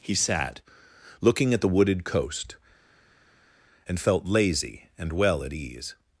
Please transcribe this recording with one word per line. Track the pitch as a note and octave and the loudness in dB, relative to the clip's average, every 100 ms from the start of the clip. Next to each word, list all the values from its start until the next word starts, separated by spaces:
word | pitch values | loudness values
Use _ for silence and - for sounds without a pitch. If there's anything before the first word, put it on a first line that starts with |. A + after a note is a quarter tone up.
He | - | -2
sat, | G2 - F2 C2 - _ - - - - - | -2 0 0 -2 -8 _ -20 -20 -20 -20 2
looking | A2+ - C3 | 2 4 2
at | A#2 | 2
the | G2+ | 2
wooded | F#2 G2+ F#2 | 4 4 2
coast, | - F#2 C#2 - - - _ _ _ _ _ _ _ _ _ _ _ _ - | 0 -2 -2 -8 -12 -16 _ _ _ _ _ _ _ _ _ _ _ _ -6
and | F2+ | -2
felt | - F2+ F2+ | 2 0 2
lazy | A2 G2+ D#2+ A1+ G#1 - - | 2 2 0 -6 -12 -20 -12
and | E2 | -6
well | E2 G2+ D#2 | 0 2 2
at | C2+ | -4
ease. | D#2 C2 A#1+ - - _ _ | -8 -10 -12 -16 -18 _ _